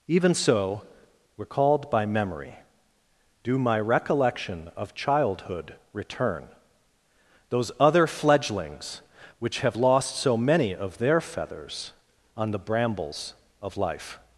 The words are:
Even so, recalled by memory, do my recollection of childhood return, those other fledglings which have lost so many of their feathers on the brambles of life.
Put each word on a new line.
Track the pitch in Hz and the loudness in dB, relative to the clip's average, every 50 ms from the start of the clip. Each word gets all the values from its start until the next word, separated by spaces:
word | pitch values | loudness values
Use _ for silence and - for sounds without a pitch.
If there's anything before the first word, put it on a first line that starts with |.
| _ | _
Even | - 160 185 175 180 170 | 2 2 4 4 4 2
so, | - - - 123 104 98 95 101 107 - - - - - _ _ _ _ _ _ | 4 4 4 4 4 2 0 -4 -6 -10 -16 -20 -20 -20 _ _ _ _ _ _
recalled | - 104 _ - 143 139 143 147 147 135 - | -14 -14 _ 0 2 4 4 4 2 0 0
by | - 110 104 | 0 0 0
memory, | 104 107 110 104 95 82 73 69 - - - - _ _ _ _ _ _ _ _ _ _ _ _ _ _ _ _ | 0 0 0 0 -2 -6 -10 -12 -14 -16 -20 -20 _ _ _ _ _ _ _ _ _ _ _ _ _ _ _ _
do | 120 127 | -2 0
my | 135 127 120 113 107 | 0 2 2 2 0
recollection | 104 110 120 156 - - 160 143 131 123 - - - - 95 82 80 82 - | 2 2 2 0 2 0 2 2 2 2 0 -2 -10 -10 -10 -10 -12 -14 -10
of | 104 107 - - | -10 -10 -10 -10
childhood | - - - 143 151 143 107 95 82 - - 95 85 76 76 78 - _ _ - | -6 -2 0 2 2 2 0 -2 -4 -6 -8 -8 -8 -8 -12 -18 -20 _ _ -12
return, | 104 95 _ - - 127 113 87 76 65 - - _ _ _ _ _ _ _ _ _ _ _ _ _ _ _ _ _ _ _ | -12 -10 _ -4 -2 -2 -2 -2 -4 -10 -16 -20 _ _ _ _ _ _ _ _ _ _ _ _ _ _ _ _ _ _ _
those | 120 123 120 98 - - | -2 -2 -2 -4 2 6
other | 139 151 151 175 165 | 6 6 8 6 4
fledglings | 151 - - - 147 147 143 135 - 107 98 82 73 73 - - - - - - _ _ - - - _ _ | 4 0 0 4 4 6 4 4 -2 -4 -4 -6 -8 -12 -14 -14 -14 -14 -16 -18 _ _ -20 -20 -20 _ _
which | 117 117 - - | -6 -6 -4 0
have | - 123 - | 0 0 2
lost | 110 123 127 131 135 131 - - | 4 4 4 4 4 2 -2 -8
so | - - 139 120 | -2 0 2 2
many | 113 120 135 160 175 131 101 90 | 2 2 2 4 4 2 0 -2
of | - 98 95 - - | -4 -6 -8 -4 -2
their | 117 135 160 165 | 0 2 2 2
feathers | - - - 90 80 - 82 78 73 - - - - - - _ _ _ _ _ _ _ _ | 0 -2 -8 -8 -8 -8 -8 -14 -12 -12 -12 -12 -12 -14 -18 _ _ _ _ _ _ _ _
on | 117 110 107 | -4 -4 -2
the | 104 104 | -2 -6
brambles | - - 110 113 120 117 107 92 82 73 76 - - - - _ _ _ _ _ | -4 -2 0 0 0 0 -2 -4 -6 -8 -8 -12 -12 -14 -16 _ _ _ _ _
of | 104 98 - | -12 -10 -4
life. | 101 98 85 78 71 - - - - - _ _ | -4 -4 -4 -4 -8 -12 -16 -16 -18 -20 _ _